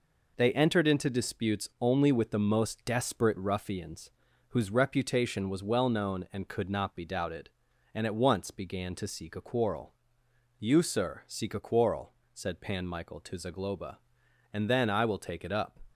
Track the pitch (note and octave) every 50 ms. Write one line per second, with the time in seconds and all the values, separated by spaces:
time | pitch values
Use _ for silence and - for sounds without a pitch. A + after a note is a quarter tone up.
0 | _ _ _ _ _ _ _ - B2 A#2+ - C3 D3+ E3 - F3+ D#3+ D3+ D3 C#3+
1 | - D3 A#2+ B2 A2 - - _ A2+ A2 G#2+ F#2 - - _ _ A#2+ A#2+ C3 C#3
2 | C#3+ C#3+ C3+ A#2 A2 - - G#2+ G#2 G#2 G#2+ A2 A2+ - - _ _ - A#2 B2
3 | - - - _ A#2+ A2 - F2+ F#2+ G2+ G2 G#2 - - G2+ F#2 E2+ D#2+ D#2+ -
4 | - - _ _ _ _ _ _ _ _ - B2 A2 F#2+ G2+ B2 C3+ - - C#3
5 | B2+ - - B2 A#2+ A2+ - G#2 G2 F#2+ G2 F2+ G2+ G2+ A#2 B2 B2+ B2+ A#2 G#2+
6 | G#2 G2 F#2+ F2+ F2+ - - G2 F#2+ _ - - G2 F2+ G2+ G2+ G2 F#2+ _ -
7 | E2+ D#2+ F#2+ F2+ E2+ E2 E2 D#2 - - _ _ _ _ _ _ _ _ - A2
8 | A2 A2 G#2 A2 B2 C3+ A#2 F2+ - - - - G2 E2+ F#2+ F#2 F2+ F2+ F2+ -
9 | G#2+ F#2+ - - E2+ D#2+ - F#2 - - - A#2+ A#2 G2+ E2 C2+ - - _ _
10 | _ _ _ _ _ _ _ _ _ _ _ _ G#2 A2 C#3 E3+ E3+ - - A2+
11 | F#2 D#2+ C#2 - - _ - - A#2 G2+ - G#2 - - A#2+ A#2 A#2+ G#2 E2 C#2
12 | - - _ _ _ _ _ - - G2 F2+ - - - G2+ F#2 F#2 F2+ E2+ E2+
13 | E2+ - E2 E2 _ - - F2 E2+ F2+ E2 F#2+ F#2+ G2+ G2+ D#2+ E2+ C2+ - _
14 | _ _ _ _ _ _ _ _ _ _ - G#2 G#2+ G#2 B2 C3 B2 A2 G2+ G#2+
15 | A#2+ A2+ G2 F#2 - - F2 E2 - F2 G2 G#2+ G2 - _ - - - _